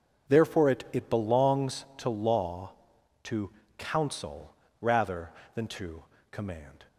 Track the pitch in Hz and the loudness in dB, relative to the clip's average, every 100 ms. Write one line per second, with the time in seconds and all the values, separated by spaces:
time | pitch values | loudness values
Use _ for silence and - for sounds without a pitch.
0 | _ _ _ 139 160 170 143 127 - 127 | _ _ _ 6 6 4 4 2 -2 -6
1 | - 117 107 123 135 139 135 - - - | 0 -2 2 4 4 2 -2 -6 -14 -8
2 | 127 107 110 113 87 87 92 - _ _ | -6 -2 0 0 0 -8 -12 -18 _ _
3 | _ _ - 113 98 - _ - - 156 | _ _ -6 -6 -6 -12 _ -16 -4 -2
4 | 143 - 80 73 73 _ _ _ 113 117 | -2 -6 -12 -14 -18 _ _ _ 2 2
5 | 98 87 85 - - - 110 - 90 80 | 2 -6 -10 -18 -12 -8 -8 -8 -10 -12
6 | - _ _ - 101 82 71 73 - | -20 _ _ -10 -8 -10 -14 -20 -20